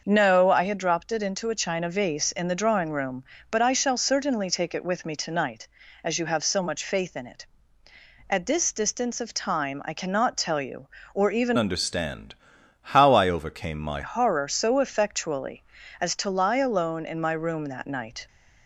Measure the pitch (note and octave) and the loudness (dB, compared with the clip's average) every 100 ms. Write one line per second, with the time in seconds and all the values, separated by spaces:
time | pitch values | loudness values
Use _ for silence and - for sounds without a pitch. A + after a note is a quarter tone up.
0 | - G#3+ G3 F#3 F#3 D3 F#3 G3+ F#3 E3+ | 4 6 8 8 8 6 2 -2 0 0
1 | - A3+ G3 F#3+ A3+ A3+ - E3 E3+ F3+ | 0 -4 -2 -4 -4 -4 -2 -2 -2 0
2 | G3 D3 - - F3 F3+ A3 G#3 D#3+ D3 | 0 0 -4 -2 -2 0 2 2 0 -2
3 | C3+ B2+ - - - A3+ A#3+ C4 C#4 B3+ | -4 -6 -12 -20 -4 2 2 2 0 0
4 | - C#4 C#4 A3+ F#3 - E3+ D3+ E3+ F3 | 0 0 2 -2 -2 -2 -2 -2 -4 -4
5 | E3 D3+ - E3+ C#3+ A2 - _ - - | -4 -8 -4 -2 -2 -6 -20 _ -20 -8
6 | E3+ D#3+ D#3+ D#3+ - G3 F3 D3+ - G3 | -6 -4 -2 -2 0 -2 -2 -6 -2 -2
7 | F3+ C#3+ B2 - - _ _ _ - - | -2 -8 -14 -18 -20 _ _ _ -20 -20
8 | - - - G3 F3+ E4 - - G#3 - | -20 -20 -2 -2 0 0 0 -2 -4 -2
9 | B3 - A3+ - - E3 C#3 C#3 - D#3+ | -4 -4 -8 -6 -2 -2 -2 -6 -8 -6
10 | F#3 G3+ A#3+ - E3+ D3+ B2+ - - - | -2 0 0 0 -2 -2 -4 -10 -16 -20
11 | - G3 G3+ A3 A#3+ A#3+ G#2 F2+ - F2+ | -8 0 2 2 2 2 2 0 -2 -2
12 | D#2 A#1 G#1 - _ - _ _ - C#3 | -4 -6 -14 -20 _ -20 _ _ 2 8
13 | C#3+ A#2 F#2 F2 D#2 - E2+ D2+ D2+ C#2+ | 10 8 6 2 -4 -8 -8 -6 -6 -6
14 | - - A#3+ D#3 C#3+ - A3 C4+ B3+ - | -6 -2 0 0 -2 -2 0 0 0 0
15 | G#3 - E3 C#3 C3 - _ - - - | -2 -2 -6 -6 -6 -12 _ -20 -20 -6
16 | F3 - G#3 F#3+ F#3+ B3+ C4+ G3 E3 E3 | -4 -2 -2 0 2 2 2 0 0 -4
17 | D#3+ E3 D#3+ D#3+ E3 D#3+ D3 B2+ - C3+ | -6 -4 -2 -2 -4 -4 -6 -8 -8 -8
18 | A2+ - - _ _ _ | -8 -14 -18 _ _ _